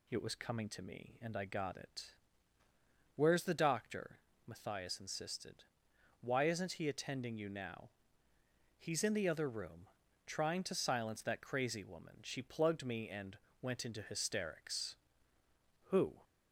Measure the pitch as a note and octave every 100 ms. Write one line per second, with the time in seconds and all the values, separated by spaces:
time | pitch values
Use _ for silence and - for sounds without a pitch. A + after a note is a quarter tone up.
0 | _ A#2 G#2+ - - A2+ G#2+ - F#2+ -
1 | - A2+ A#2 G2+ G2 G#2 F#2+ - - -
2 | - - _ _ _ _ _ _ _ _
3 | _ - D3+ F3 F#3 D#3 D3+ A#2+ - -
4 | - - _ _ - A2+ A#2 G2+ F2+ -
5 | F#2+ - F#2+ - - - - _ _ _
6 | - _ A#2+ B2+ D3+ E3+ F3+ - D3+ C3
7 | - C3+ B2 A2 G#2 G2 F#2 - - _
8 | _ _ _ _ _ _ _ _ - D#3+
9 | G#3+ G#3+ F#3 D#3+ D3 A2 E2+ E2+ G2 _
10 | _ _ - - D#3 F3+ F#3 F#3 - B2+
11 | A2 A2 - G#2+ - C#3 B2+ A2 G2 E2+
12 | E2+ - - - B2 - D#3+ D#3+ B2+ A2+
13 | G#2+ G2+ G2 G2 _ _ B2+ B2 B2 G#2+
14 | G2 G#2 - G#2+ E2 - - - - -
15 | _ _ _ _ _ _ _ _ - F#3+
16 | A2 - - _ _